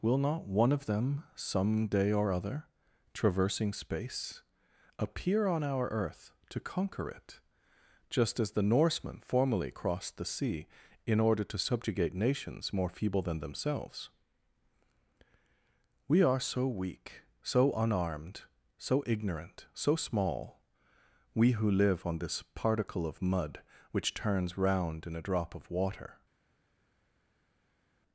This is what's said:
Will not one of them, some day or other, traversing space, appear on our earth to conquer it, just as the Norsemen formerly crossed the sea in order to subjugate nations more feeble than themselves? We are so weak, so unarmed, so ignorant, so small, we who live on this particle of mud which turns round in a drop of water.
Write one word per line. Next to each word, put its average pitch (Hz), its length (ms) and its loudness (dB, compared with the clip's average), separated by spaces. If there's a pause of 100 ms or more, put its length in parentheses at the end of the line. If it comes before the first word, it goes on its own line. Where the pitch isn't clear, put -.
Will 117 160 2
not 143 280 0
one 104 260 4
of 143 160 0
them, 123 380 0 (100)
some 107 520 0
day 101 240 2
or 104 200 2
other, 104 360 -4 (460)
traversing 101 580 2
space, - 720 -8 (560)
appear 196 480 0
on 170 180 2
our 135 260 0
earth - 420 -4 (180)
to - 100 -4
conquer - 480 -4
it, - 340 -14 (680)
just - 300 2
as 107 120 0
the 104 120 2
Norsemen 120 560 2
formerly 123 500 0
crossed - 480 -4
the 87 80 -6
sea 95 420 -4 (380)
in 110 140 2
order 110 240 4
to - 140 -6
subjugate 95 580 -2
nations - 580 -2
more 92 160 0
feeble 98 340 0
than 82 180 -4
themselves? - 680 -6 (2000)
We 185 140 6
are 131 180 4
so 127 260 -2
weak, 95 580 -6 (180)
so 131 320 4
unarmed, 90 680 -2 (340)
so 139 280 0
ignorant, 95 680 -4
so 151 220 0
small, 90 680 -4 (720)
we 120 180 6
who 107 180 2
live 98 360 4
on 82 140 -2
this 82 220 -6
particle 110 640 -2
of 76 160 -6
mud 92 400 0 (300)
which - 220 -2
turns 95 420 -2
round 90 500 2
in 82 80 -6
a 82 80 -6
drop 87 320 -2
of 80 160 -12
water. - 500 -4 (2000)